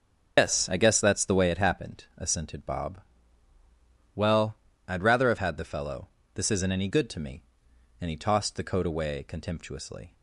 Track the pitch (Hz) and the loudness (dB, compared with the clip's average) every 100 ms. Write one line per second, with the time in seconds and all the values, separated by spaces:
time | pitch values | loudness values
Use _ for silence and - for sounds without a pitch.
0 | _ _ _ - 101 - - 90 110 - | _ _ _ 2 4 0 -2 4 4 6
1 | 104 95 - 95 90 87 98 87 - - | 2 2 2 4 4 4 0 0 -8 -14
2 | - - 92 87 78 73 69 69 71 95 | -20 -10 -4 -4 -4 -10 -6 -6 -6 -10
3 | _ _ _ _ _ _ _ _ _ _ | _ _ _ _ _ _ _ _ _ _
4 | _ - 104 110 107 - _ _ - 90 | _ 0 4 4 2 -4 _ _ -8 0
5 | 104 123 127 110 92 78 80 73 73 65 | 4 4 4 2 0 -2 -8 -6 -6 -8
6 | - _ _ - - 104 92 95 98 147 | -12 _ _ -6 -2 0 0 0 0 0
7 | 123 90 71 65 _ _ _ _ _ _ | -2 -8 -10 -12 _ _ _ _ _ _
8 | 87 76 - 104 - - 90 95 87 78 | -6 -4 0 0 0 -6 -2 -2 0 -2
9 | 76 71 69 82 - 82 - 69 - - | -4 -6 -8 -10 -6 -8 -8 -12 -12 -14
10 | - _ | -16 _